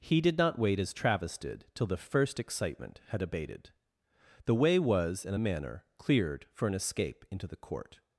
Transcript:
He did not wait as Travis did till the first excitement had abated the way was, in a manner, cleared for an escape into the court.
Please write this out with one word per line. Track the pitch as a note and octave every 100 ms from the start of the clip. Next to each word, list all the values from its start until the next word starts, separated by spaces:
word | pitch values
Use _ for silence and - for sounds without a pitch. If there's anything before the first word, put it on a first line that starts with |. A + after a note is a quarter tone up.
He | - D#3+
did | E3+ E3
not | E3 A#2+
wait | G#2+ G2
as | F#2
Travis | - B2+ G2+ E2+ -
did | C#2 G#1+ -
till | - A2
the |
first | F2+ - C#3+ C#3 -
excitement | - - F2 - - - -
had | G#2+
abated | F2+ E2+ C#2+ - - _ _ _ _ _ _ -
the | -
way | A2+ D#3 F3+
was, | C#3+ F#2+ E2+ F#2+
in | -
a | G2
manner, | A2 E2 C2+ A#1 _ _
cleared | - C3+ E2 C#2 -
for | - A2
an |
escape | F#2+ - - D#2+ - -
into | F#2+ F2
the | -
court. | - C2+ - - _